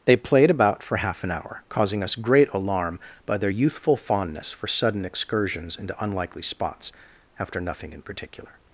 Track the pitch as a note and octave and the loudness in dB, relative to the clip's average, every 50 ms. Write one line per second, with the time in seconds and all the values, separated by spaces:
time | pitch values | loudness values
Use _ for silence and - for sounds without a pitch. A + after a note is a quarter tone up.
0 | _ - B2+ A#2 - - D3 C3 C#3+ E3 F3 C3 A2 G#2 G2 - - - A#2 A2+ | _ 6 4 4 4 4 6 6 8 6 6 6 4 4 4 0 -4 -4 -2 -2
1 | - G2 F2 - - F#2 F2 - - - - - _ _ - - G#2+ G2 G#2 G#2 | -2 -4 -4 -4 -4 -4 -4 -6 -6 -10 -14 -14 _ _ 0 0 2 2 2 -2
2 | G2 - - A2+ A2 A#2 C3 C#3+ C#3+ - - G2 F#2+ G2+ G2 F#2 F2 E2+ E2+ F2 | -2 -2 -4 -4 2 4 6 6 6 6 2 -4 -2 0 0 0 -2 -2 -4 -8
3 | - - - - _ - G#2+ G2+ G#2 G2+ G2 A2 C3+ D3+ - - - D#3+ C#3+ B2 | -14 -18 -20 -14 _ -4 -2 0 0 0 0 2 0 0 0 0 2 2 2 2
4 | - - G#2+ G2+ F#2+ E2 D#2 D2+ - - - - - - - - B2+ A2+ G#2 G2+ | 2 0 0 0 0 -4 -6 -10 -10 -12 -12 -8 -6 -2 0 2 2 0 0 -2
5 | F#2 F2+ - - - - - G#2+ G#2 F#2 - E2+ E2+ E2+ - - G#2 F#2 - - | -6 -6 -6 -6 -4 -2 0 0 0 0 -2 -6 -8 -10 -10 -10 -8 -10 -6 -6
6 | G#2+ G#2 G2+ F#2 F2 - - D#2+ D2+ - - _ F#2+ E2 - - - - - - | -4 -4 -2 -4 -4 -6 -8 -8 -8 -8 -4 _ -6 -6 -6 -8 -10 -12 -12 -14
7 | - - - _ _ _ _ - G2 - - F#2 F2+ F2+ D#2 - - D2 D2+ D2 | -20 -20 -20 _ _ _ _ -10 -8 -6 -6 -6 -6 -6 -8 -8 -12 -14 -14 -16
8 | - - G2 - - - - - - - - _ _ _ | -14 -14 -12 -12 -12 -14 -16 -18 -18 -20 -20 _ _ _